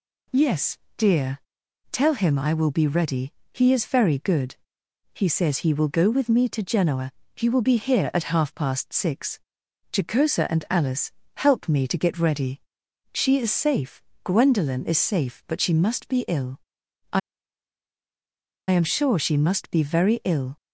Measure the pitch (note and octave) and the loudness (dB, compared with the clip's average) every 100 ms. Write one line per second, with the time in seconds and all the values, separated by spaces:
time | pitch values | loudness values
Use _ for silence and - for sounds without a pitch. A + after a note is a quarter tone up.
0 | _ _ _ B3+ D4+ E3+ - - _ - | _ _ _ 0 2 0 -4 -10 _ 0
1 | G#3 E3 C3 C#3 _ _ _ _ _ - | 2 2 0 -6 _ _ _ _ _ 0
2 | D4 C4 F3 C#3 C#3 D#3+ D#3 D3 D3+ D#3 | 0 2 2 2 0 0 0 2 0 0
3 | D#3+ B2+ C3 _ _ - B3+ C4 - B3+ | -2 -4 -6 _ _ 0 2 2 0 2
4 | G3+ C#3 - D#3+ B2+ - _ _ _ _ | 2 2 0 0 -2 -10 _ _ _ _
5 | _ - F#3 - E3 C3+ E3 D3 D3+ E3 | _ -4 -2 0 0 0 0 0 0 2
6 | F#3+ B3+ A#3+ A#3 B3 - F#3+ G#3+ E3+ C3 | 2 2 0 0 0 -2 -2 0 0 0
7 | C3 - - - A#3 B3+ A3+ A#3+ - B3 | -6 -12 -20 -4 0 2 2 0 2 0
8 | C#3 E3+ - E3 D3+ - C#3+ C3+ - - | 2 -2 0 -2 -2 -2 -4 -4 -6 -4
9 | F3 C3+ - - _ _ _ _ _ - | -4 -4 -10 -14 _ _ _ _ _ -6
10 | F#3+ A#3 D4 - D3+ D#3+ - F3 C#3 B2+ | -2 0 0 0 -2 -2 -2 -2 0 -4
11 | - - - - C#4+ C4 - D3 C3 - | -8 -14 -20 0 2 2 0 0 0 0
12 | F3 E3+ E3 C#3+ C3 C3+ _ _ _ _ | -2 0 -2 0 -4 -6 _ _ _ _
13 | _ - - C4+ A3+ - D4+ C4 C3 - | _ -4 0 0 0 -2 0 -2 -4 -12
14 | _ - - F#3+ C#4 A3 D3 B2+ - D#3+ | _ -12 -2 2 4 2 0 -2 -2 -2
15 | - F#3+ B2+ - - - - D#3+ G3 A#3+ | -2 -2 -2 -6 -10 -4 0 2 2 -2
16 | - B3+ - D#3+ B2+ C3+ _ _ _ _ | -4 -4 -2 -4 -4 -10 _ _ _ _
17 | _ F#3+ _ _ _ _ _ _ _ _ | _ -6 _ _ _ _ _ _ _ _
18 | _ _ _ _ _ _ - F#3 E3 - | _ _ _ _ _ _ 0 0 0 0
19 | D4 F#3 - D3 D#3 G3 - E3 D3 E3+ | 0 0 0 0 2 -2 -2 -2 0 0
20 | F#3+ A#3 G3+ D#3 C3 D3 _ | 2 0 -2 -2 -4 -10 _